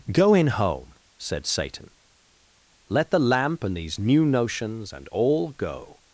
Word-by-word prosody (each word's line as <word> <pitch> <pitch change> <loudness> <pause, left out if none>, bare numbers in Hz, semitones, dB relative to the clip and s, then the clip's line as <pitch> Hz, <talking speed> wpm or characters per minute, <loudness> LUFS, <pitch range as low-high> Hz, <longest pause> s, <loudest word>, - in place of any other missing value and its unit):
"Go 195 +4 +6
in 175 -6 +5
home," 95 - -2 0.2
said - - -6
Satan. - - -3 1.0
"Let 155 +3 0
the 185 - +4
lamp 135 +4 +1
and 95 -3 -4
these 80 +1 -7
new 135 +10 +4
notions 115 -5 -2
and 70 -1 -16
all 150 +6 +1
go! 135 - -10
125 Hz, 145 wpm, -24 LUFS, 100-155 Hz, 1.0 s, Go